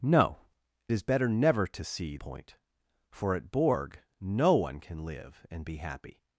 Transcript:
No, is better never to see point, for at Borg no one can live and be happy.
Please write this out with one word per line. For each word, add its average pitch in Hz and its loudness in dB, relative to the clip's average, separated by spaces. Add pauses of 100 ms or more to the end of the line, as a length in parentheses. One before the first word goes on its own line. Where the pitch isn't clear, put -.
No, 139 4 (540)
is 110 2
better 127 2
never 113 4
to - -12
see 76 -8
point, - -14 (540)
for 95 0
at - -8
Borg 123 0 (220)
no 117 4
one 73 0
can 80 -10
live - -12
and 82 -8
be 80 -8
happy. 73 -12 (180)